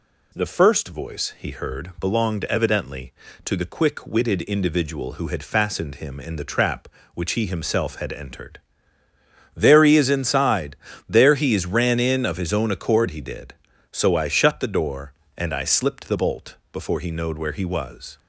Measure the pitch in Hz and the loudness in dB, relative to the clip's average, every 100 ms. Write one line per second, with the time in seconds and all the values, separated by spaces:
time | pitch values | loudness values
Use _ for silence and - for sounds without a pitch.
0 | _ _ _ 87 87 - 196 214 - 76 | _ _ _ -4 -4 6 6 6 -4 -8
1 | 64 - - - - 67 69 65 85 - | -8 -6 -8 -8 -10 -6 -6 -6 -10 -4
2 | 95 113 113 107 - 113 110 104 67 67 | 0 2 0 -2 -2 0 2 0 -2 -10
3 | 62 _ - - - 90 87 - 156 147 | -12 _ -20 -14 -4 -2 -4 0 0 0
4 | - 110 120 95 - 101 90 82 78 76 | -2 0 0 -2 -2 -2 0 0 -2 -4
5 | 64 67 78 73 - 110 104 - 78 71 | -8 -6 -6 -6 -2 0 0 -4 -8 -8
6 | 78 67 69 73 71 - 98 69 - _ | -10 -10 -8 -8 -4 0 0 -2 -12 _
7 | _ - 85 - 101 87 - 92 73 - | _ -8 -4 -2 -2 -4 -2 -2 -2 -6
8 | 73 65 69 - 60 - _ _ _ _ | -8 -8 -12 -12 -16 -18 _ _ _ _
9 | _ _ _ _ _ - 110 151 151 151 | _ _ _ _ _ 4 8 10 10 6
10 | 131 139 127 139 139 104 73 - - - | 4 0 0 2 2 0 -2 -12 -20 -20
11 | - 107 135 139 135 104 87 110 123 120 | 2 6 8 6 2 2 2 0 2 2
12 | 123 131 113 85 82 104 113 98 - 110 | 0 0 -2 -2 0 0 0 -2 2 2
13 | 117 73 64 57 - - _ _ _ - | 2 -4 -10 -12 -14 -20 _ _ _ 0
14 | 98 82 78 - 151 - 117 92 78 67 | 2 2 0 2 2 0 -2 -2 -2 -6
15 | 67 _ _ - 85 71 67 - 135 - | -10 _ _ -6 -4 -4 -2 0 0 -4
16 | - 98 90 58 - - _ 78 - 80 | -4 0 0 -2 -10 -20 _ -10 -4 -4
17 | 87 82 82 78 78 73 90 87 62 58 | -2 -4 -4 -4 -4 -4 -4 -4 -6 -12
18 | - - | -18 -18